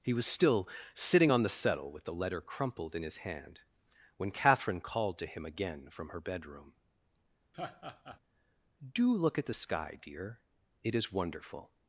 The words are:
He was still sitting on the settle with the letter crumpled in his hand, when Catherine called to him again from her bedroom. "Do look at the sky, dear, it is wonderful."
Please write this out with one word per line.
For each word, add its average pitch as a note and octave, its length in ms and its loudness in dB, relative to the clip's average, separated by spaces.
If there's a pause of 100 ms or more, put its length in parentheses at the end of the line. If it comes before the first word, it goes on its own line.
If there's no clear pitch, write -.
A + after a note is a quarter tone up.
He B2 120 -2
was A#2+ 120 0
still A#2 420 4 (280)
sitting E3+ 360 6
on B2 140 6
the G2+ 60 4
settle C#2+ 420 0
with D2+ 140 -14
the E2+ 80 -6
letter F2 280 -2
crumpled E2+ 540 -6
in E2 80 -4
his D#2 140 0
hand, D#2+ 440 -10 (560)
when G2 140 -4
Catherine A2+ 500 4
called G#2 380 -4
to E2+ 80 -6
him D#2 180 -10
again D#2+ 440 -8
from D#2+ 200 -12
her F2 120 -10
bedroom. D2 540 -10 (2250)
"Do B3 200 4
look E3 240 4
at D3 80 -2
the A2+ 80 -2
sky, D#2 480 -2
dear, F2+ 440 -12 (400)
it A2+ 100 0
is A2+ 180 0
wonderful." F2 640 -4 (160)